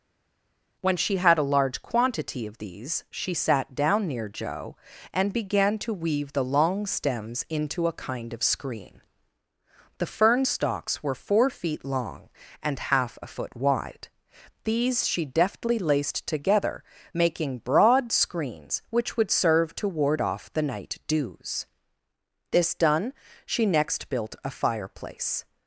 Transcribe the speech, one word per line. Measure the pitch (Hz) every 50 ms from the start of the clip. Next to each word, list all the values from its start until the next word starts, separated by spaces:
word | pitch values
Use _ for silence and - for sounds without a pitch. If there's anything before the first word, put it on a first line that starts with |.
| _ _ _ _ _ _ _ _ _ _ _ _ _ _ _ _
When | - 185 185
she | 175 - - 202
had | 180 185 180 170 156
a | 147 139
large | 143 139 135 131 127 -
quantity | - - - 233 247 262 - - 147 - - 135 113
of | 107 110 _
these | 117 95 87 98 117 151 - - - _
she | - - - 196 170
sat | - - - 147 135 127 _ 131
down | 127 143 156 196 220 208
near | 170 135 117 110 104
Joe, | - - 110 85 73 76 78 117 - _ _ - - - - -
and | - 185 190 202
began | 190 233 214 190 - 202 196 202 220 208
to | - - 214
weave | 175 160 165 151 143 143 139 -
the | 139 131
long | 127 135 143 156 170 190 202 208
stems | 196 - - - 143 123 113 107 113 120 - - _
into | 156 151 151 147 - - 165 165
a |
kind | 165 - - - 127 123 117 117
of | 117 113 -
screen. | - - - - 135 120 107 95 - - - _ _ _ _ _ _ _ _ _ _ _ _ _ _ _ - - _ _ _
The | 175
fern | - - - 214 220 240 262 269
stalks | - - - 156 127 107 87 - - - -
were | - 143 131
four | - - - 202 214 247 269
feet | - - - 165 151 147
long | - 139 135 131 120 95 69 85 87 - _ - - - - -
and | - 151 143 - - -
half | 143 135 127 113 - -
a | -
foot | - - - 113 - -
wide; | 113 127 139 135 101 - - - - - - _ _ _ _ _ - - - _ _ _
these | 220 220 233 240 254 247 - -
she | - - 180 160
deftly | 135 - 160 175 202 - _ - 233 240 226
laced | 185 156 147 143 143 - - - _
together, | - 165 143 147 185 208 208 139 101 - 65 _ _ - - - -
making | - 170 170 170 170 - 160 139 131 117
broad | _ 123 139 165 196 226 254 269 254 226
screens | - - - - - 170 151 127 95 80 73 67 - - _ _
which | - 233 233 - -
would | - 220 -
serve | - - - 165 160 165 165 160 -
to | - -
ward | 202 175 156 147 143 151 143
off | 117 98 92 101 - -
the | _ 156
night | 151 143 120 104 87 _ - - _
dews. | - 156 156 139 98 82 - - - - - - _ _ _ _ _ _ _ _ _ _ _ _ _ _ _ _ _
This | - 262 - -
done, | - _ 165 151 151 160 196 254 - _ _ - - - _
she | - - - 226
next | 202 175 151 151 - - - - -
built | 135 120 107 110 - -
a | - 139
fireplace | - - - 123 117 110 95 - _ - - - - - - - - - - _ _ _ _